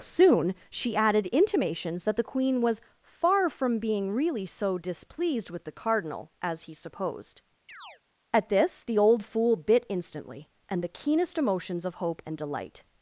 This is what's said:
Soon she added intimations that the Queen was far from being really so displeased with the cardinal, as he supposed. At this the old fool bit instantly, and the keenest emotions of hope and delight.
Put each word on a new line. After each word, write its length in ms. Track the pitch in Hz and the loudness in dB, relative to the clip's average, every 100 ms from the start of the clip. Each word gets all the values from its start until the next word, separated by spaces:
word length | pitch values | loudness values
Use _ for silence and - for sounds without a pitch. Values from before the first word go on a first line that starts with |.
Soon 540 | - - 370 196 170 190 - | -6 4 6 6 2 -4 -10
she 260 | - 240 | -6 -2
added 320 | 214 220 214 190 | 2 2 2 2
intimations 760 | 269 415 381 185 170 175 175 | 2 4 2 0 -2 -4 -2
that 140 | 214 | -2
the 80 | 214 | -2
Queen 380 | 226 262 262 254 | -2 0 0 2
was 200 | 233 220 _ _ | 0 -2 _ _
far 480 | _ _ 339 392 359 | _ _ 2 4 2
from 300 | - 254 226 | 0 -2 0
being 320 | 220 208 196 | 0 -2 -2
really 340 | 214 320 254 | -2 -2 -2
so 320 | 190 - 202 185 | -6 -4 -2 -2
displeased 720 | 180 170 - - 349 247 - | -4 -8 -10 -4 -2 -2 -4
with 160 | 170 | -10
the 60 | - | -10
cardinal, 600 | - 226 226 160 104 156 _ | -8 0 0 -2 -10 -12 _
as 220 | 175 165 | -6 -6
he 100 | - | -8
supposed. 680 | 160 170 - 185 - - - _ _ - - 831 622 _ _ _ | -10 -12 -6 -6 -6 -12 -16 _ _ -20 -18 -18 -20 _ _ _
At 160 | 226 - | 0 2
this 320 | 196 349 - | 2 2 0
the 160 | - 214 | -2 4
old 260 | 208 233 | 6 4
fool 320 | 196 220 233 214 | 0 0 2 2
bit 280 | 156 233 - | 4 2 2
instantly, 580 | 185 175 151 - 123 156 _ _ | -6 -4 -10 -12 -16 -18 _ _
and 120 | 180 | -4
the 60 | 175 | -4
keenest 500 | - 294 311 349 - | -4 0 2 0 0
emotions 460 | 254 185 - 175 | 0 0 -2 -4
of 120 | 180 - | -4 -4
hope 260 | 170 165 - | -4 -4 -8
and 120 | 156 | -8
delight. 460 | 151 131 92 - _ _ | -6 -6 -8 -14 _ _